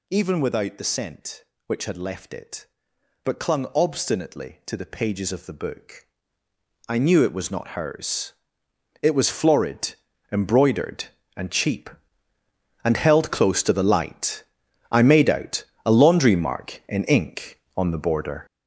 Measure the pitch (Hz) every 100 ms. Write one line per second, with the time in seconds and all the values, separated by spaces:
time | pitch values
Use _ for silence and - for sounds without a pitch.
0 | _ 202 185 180 131 110 101 - - -
1 | 98 71 - - _ _ _ 113 - 87
2 | 92 92 - 65 - - _ _ _ _
3 | _ _ - 127 - 151 127 147 170 143
4 | - 104 85 - 65 - - 101 92 -
5 | 113 95 95 90 - 76 87 - _ -
6 | _ _ _ _ _ _ _ _ - 117
7 | 143 175 113 85 90 98 - - 76 -
8 | - - - _ _ _ _ _ _ _
9 | 156 143 120 - 160 139 82 69 - -
10 | _ _ _ 104 98 120 143 98 - -
11 | - _ _ - 92 - 156 107 - -
12 | _ _ _ _ _ _ _ _ 117 117
13 | 160 151 156 - 101 90 - 95 95 92
14 | 76 - - - _ _ _ _ _ 117
15 | 123 156 139 71 - - - _ 110 113
16 | 151 175 135 90 76 - - - - 101
17 | - 135 80 - - - _ - 90 80
18 | 78 78 73 71 - _